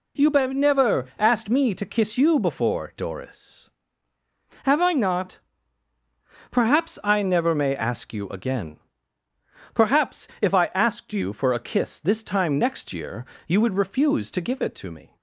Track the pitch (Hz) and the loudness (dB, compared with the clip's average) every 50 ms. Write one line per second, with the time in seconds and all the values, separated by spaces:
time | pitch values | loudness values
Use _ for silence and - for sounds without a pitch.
0 | _ _ _ - 277 302 294 277 262 262 269 277 285 294 285 277 262 226 180 139 | _ _ _ 2 2 4 4 2 0 0 0 2 2 2 4 4 4 2 2 0
1 | 131 - - - 208 220 240 - - - 233 277 277 240 185 - 185 - - - | -2 -6 -4 2 2 2 2 2 0 0 0 2 2 0 0 -2 -6 -4 0 -2
2 | 214 220 - 247 277 330 330 277 202 - - - 123 110 95 82 80 78 _ - | 0 0 0 2 2 4 4 2 2 0 0 0 0 0 0 -2 -4 -8 _ -6
3 | 92 85 80 73 64 - - - - - - - - _ _ _ _ _ _ _ | -4 -4 -4 -6 -10 -12 -16 -20 -20 -20 -20 -20 -20 _ _ _ _ _ _ _
4 | _ _ _ _ _ _ _ _ _ _ - - - 269 285 311 359 359 359 285 | _ _ _ _ _ _ _ _ _ _ -20 -4 0 0 2 4 2 2 2 2
5 | 208 190 180 180 185 185 - _ _ _ _ _ _ _ _ _ _ _ _ _ | 0 2 0 -2 -4 -6 -12 _ _ _ _ _ _ _ _ _ _ _ _ _
6 | _ _ _ _ _ _ - - - - - 254 233 220 269 330 330 - - - | _ _ _ _ _ _ -20 -20 -20 -2 0 0 2 4 2 0 0 -4 -14 -6
7 | - 208 208 208 202 190 180 175 165 165 165 147 143 135 139 123 110 117 120 - | -2 0 0 2 2 2 2 2 2 2 0 2 0 0 0 0 -2 -2 -2 -4
8 | - - - 104 101 - - 95 - 127 131 120 87 78 76 _ _ _ _ _ | -8 -8 -6 -6 -6 -6 -8 -6 -4 -2 -2 -2 -4 -6 -10 _ _ _ _ _
9 | _ _ _ _ _ _ _ _ _ _ _ - - - _ - 226 196 254 302 | _ _ _ _ _ _ _ _ _ _ _ -20 -20 -6 _ 2 2 4 4 0
10 | 277 - - - - - - - - 180 190 185 175 151 - 185 214 233 - - | 0 0 -6 -16 -16 -16 -6 -2 0 2 2 2 0 2 2 2 2 2 0 -4
11 | _ - 214 208 - 92 104 - - 127 120 123 - - - 202 - - - - | _ -6 -4 -4 -2 -4 -4 -2 0 0 0 0 -4 -2 -2 -2 -2 -2 -6 -4
12 | - 156 220 220 - - 185 196 180 160 143 143 214 262 - - - - - 82 | -2 -2 -2 -2 -4 -2 -2 0 0 0 2 0 0 0 -2 -6 -10 -8 -8 -8
13 | 76 71 80 110 127 - - - - - 165 208 220 233 185 190 190 - - 254 | -8 -8 -8 -10 -12 -12 -18 -20 -4 0 2 2 2 2 0 0 -2 -2 0 0
14 | 294 302 240 117 104 - - 180 170 233 262 - 214 165 - - - 90 82 80 | 2 2 2 0 -2 -2 -6 -4 -4 -4 -4 -2 -4 -6 -6 -8 -10 -10 -10 -10
15 | 87 _ _ _ | -16 _ _ _